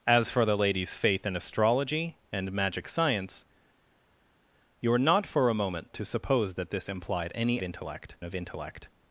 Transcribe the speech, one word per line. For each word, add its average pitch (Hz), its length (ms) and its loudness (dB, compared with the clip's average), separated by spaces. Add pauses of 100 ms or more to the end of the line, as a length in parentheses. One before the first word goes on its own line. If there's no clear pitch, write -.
As 120 220 6
for 120 160 4
the 104 120 4
lady's 98 380 2
faith 101 320 2
in 92 80 -2
astrology 135 800 0 (140)
and 95 200 -2
magic 98 380 -2
science, 120 560 -2 (1400)
you 117 100 2
are 120 80 4
not 170 260 4
for 131 220 2
a 113 60 2
moment 95 400 -4
to 107 100 -6
suppose 110 520 0
that 90 160 -4
this 98 180 -4
implied 90 440 -4
any 120 280 0
intellect 87 640 -10
of 87 100 -8
intellect. 87 560 -8 (220)